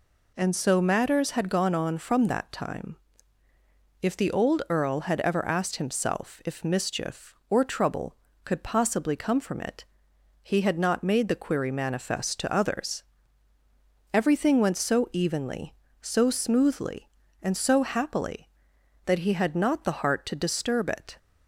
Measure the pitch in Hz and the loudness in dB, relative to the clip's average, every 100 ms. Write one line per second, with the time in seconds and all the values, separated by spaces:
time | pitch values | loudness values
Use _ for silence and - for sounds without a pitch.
0 | _ _ _ - 185 180 - 185 180 202 | _ _ _ -2 0 2 4 4 4 2
1 | 254 285 277 - 190 185 185 170 160 165 | 4 2 2 -2 0 0 2 2 0 -4
2 | - 254 220 - - - - - - 156 | 0 2 2 0 -6 -10 -8 -8 -10 -14
3 | _ _ _ _ _ _ _ _ _ _ | _ _ _ _ _ _ _ _ _ _
4 | 185 - 202 - 240 320 - 165 143 139 | -4 0 0 2 2 2 0 0 0 -2
5 | 175 160 - 170 - 170 190 - 139 - | -2 0 0 0 -2 -2 -4 -6 -6 -2
6 | - - - - - - 165 190 - - | -4 -4 -8 -10 -10 -6 -2 -2 -2 -6
7 | - - - _ _ 220 262 - 170 - | -8 -10 -20 _ _ 2 2 0 0 0
8 | - _ _ _ - 175 - 220 240 175 | -8 _ _ _ -6 -6 0 0 0 -2
9 | - 147 - 262 - - - - - _ | -4 -4 0 -2 -2 -8 -8 -12 -20 _
10 | _ _ _ _ - 202 196 165 180 - | _ _ _ _ 0 2 2 2 0 0
11 | 180 220 214 160 - 151 131 135 135 127 | 2 2 2 -2 0 -2 0 -2 -2 -4
12 | - - - - - 185 208 - - - | -4 -4 -4 -4 -2 0 0 -2 -6 -10
13 | _ _ _ _ _ _ _ _ _ _ | _ _ _ _ _ _ _ _ _ _
14 | _ 208 254 294 302 269 202 185 - 233 | _ 2 4 4 4 6 4 0 0 0
15 | 247 175 175 151 131 - - _ _ _ | 0 0 0 0 -4 -6 -10 _ _ _
16 | - - 247 - - 240 285 - - - | -4 2 2 2 2 4 4 2 -8 -8
17 | _ _ _ _ 190 190 - 269 262 233 | _ _ _ _ -4 -2 4 4 4 -2
18 | 208 170 - - - _ _ _ _ _ | -2 -4 -4 -8 -16 _ _ _ _ _
19 | - 180 185 185 180 165 208 311 - 151 | 0 0 2 0 0 2 0 0 -4 -2
20 | 143 139 - 151 170 - - 240 165 - | 0 0 -4 -4 -2 -2 -2 -2 -2 -6
21 | - - _ _ | -10 -20 _ _